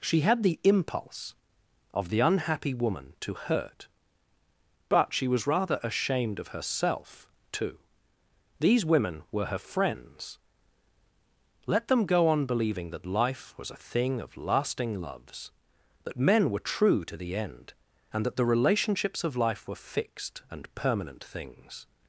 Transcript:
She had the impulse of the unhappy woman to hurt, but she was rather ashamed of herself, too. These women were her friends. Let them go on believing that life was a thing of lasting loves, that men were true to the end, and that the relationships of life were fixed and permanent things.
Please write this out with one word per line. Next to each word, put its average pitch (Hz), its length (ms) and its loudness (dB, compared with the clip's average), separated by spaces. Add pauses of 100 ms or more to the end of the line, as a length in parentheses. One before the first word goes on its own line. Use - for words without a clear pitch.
She 160 200 2
had 226 200 4
the 196 220 2
impulse - 720 2 (580)
of 92 160 0
the 107 100 2
unhappy 156 540 2
woman 95 480 -2
to 98 140 -6
hurt, - 520 -4 (1000)
but 175 240 4
she 131 140 -2
was 123 200 2
rather 170 360 0
ashamed 117 560 -2
of 87 100 -10
herself, - 800 -4 (220)
too. - 260 -6 (840)
These 214 240 4
women 110 480 2
were 104 140 0
her 95 140 -4
friends. - 800 -6 (1300)
Let 175 200 0
them 240 200 4
go 175 200 4
on 151 200 2
believing 110 420 0
that 80 160 -8
life 113 520 -2
was - 120 -12
a - 160 -16
thing 127 340 0
of 71 180 -10
lasting 113 640 -2
loves, 67 520 -12 (520)
that - 140 -10
men 165 320 4
were 101 100 -2
true 156 460 2
to - 100 -12
the 87 200 -6
end, 71 380 -6 (400)
and 107 120 0
that 117 120 -2
the 127 80 4
relationships 156 800 2
of 147 120 -4
life 113 320 0
were 101 80 -6
fixed - 720 -8
and 73 260 -14
permanent 98 480 -2
things. - 640 -12 (200)